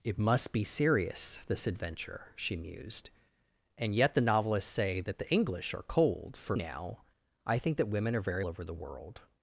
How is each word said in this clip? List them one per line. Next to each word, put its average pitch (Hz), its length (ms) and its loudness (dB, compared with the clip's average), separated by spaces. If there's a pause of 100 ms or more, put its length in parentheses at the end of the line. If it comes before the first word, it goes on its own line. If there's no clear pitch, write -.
"It 107 140 -2
must 107 340 4
be 110 120 0
serious, - 800 2
this - 220 0
adventure," - 680 -6
she - 200 -4
mused. 85 560 -6 (680)
"And 107 160 -2
yet 123 220 4
the 135 60 6
novelists 107 500 4
say 95 280 2
that 95 200 -6
the - 100 -6
English 151 460 0
are - 80 -8
cold! 95 520 2
For - 220 -2
now, 85 500 -4 (440)
I 117 100 2
think 151 220 0
that 113 100 2
women 107 260 0
are 110 60 0
very 95 240 -2
over 87 180 -6
the 85 100 -8
world." 73 500 -12 (180)